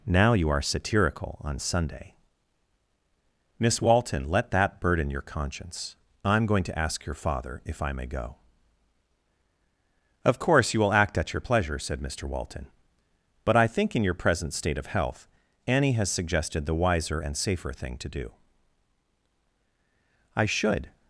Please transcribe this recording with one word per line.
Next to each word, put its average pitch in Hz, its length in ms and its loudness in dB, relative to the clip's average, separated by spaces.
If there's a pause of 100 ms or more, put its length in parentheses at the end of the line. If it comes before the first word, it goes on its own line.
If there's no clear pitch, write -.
"Now 98 280 6
you 85 160 4
are 71 140 0
satirical - 760 0
on 73 180 -6
Sunday, 78 560 -4 (1400)
Miss 113 220 0
Walton. 107 480 2
Let 101 200 0
that 95 320 0
burden 82 300 0
your 69 100 -6
conscience. - 760 -10 (300)
I'm 107 220 4
going 101 160 2
to 85 160 -6
ask 80 260 -4
your - 100 -6
father 64 500 -6
if - 160 -8
I 71 100 -4
may 65 140 -6
go." 62 320 -8 (1900)
"Of 139 140 4
course 151 340 4
you 113 80 0
will 101 140 4
act 104 240 4
at - 160 -2
your - 80 -4
pleasure," 82 400 0
said 71 200 -6
Mister 69 280 -8
Walton, 67 400 -8 (760)
"but 110 120 4
I 117 100 8
think, 208 300 0
in 113 80 2
your 90 100 2
present 87 400 0
state 71 240 -2
of 67 80 -8
health, - 400 -4 (400)
Annie 131 320 2
has 101 140 0
suggested 80 540 -2
the 80 160 0
wiser 85 380 2
and 73 160 -4
safer 82 380 -4
thing 62 240 -10
to 73 140 -10
do." 65 240 -8 (2000)
"I 110 80 2
should - 460 0 (200)